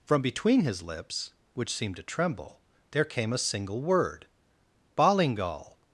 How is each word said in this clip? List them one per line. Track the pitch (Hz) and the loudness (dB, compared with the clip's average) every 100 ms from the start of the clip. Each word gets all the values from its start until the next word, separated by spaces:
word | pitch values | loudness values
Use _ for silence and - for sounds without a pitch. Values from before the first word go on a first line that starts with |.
From | - 147 | 2 2
between | 131 - 214 262 | 2 0 4 4
his | 151 90 | 4 -2
lips, | 85 80 - - - _ _ | -6 -10 -8 -10 -10 _ _
which | - 117 | -6 -6
seemed | - 107 90 | -4 -4 -6
to | |
tremble, | - - 175 98 69 - _ _ _ | -8 -2 -2 -2 -12 -18 _ _ _
there | 143 | -2
came | 151 - 110 | 0 0 -2
a | 123 | -2
single | - 104 98 110 | -2 -4 -4 -4
word | 151 185 98 78 - _ _ _ _ _ _ - | 0 2 2 -4 -20 _ _ _ _ _ _ 4
"Ballingall!" | 160 196 156 104 90 73 - _ _ | 4 6 2 0 -4 -6 -14 _ _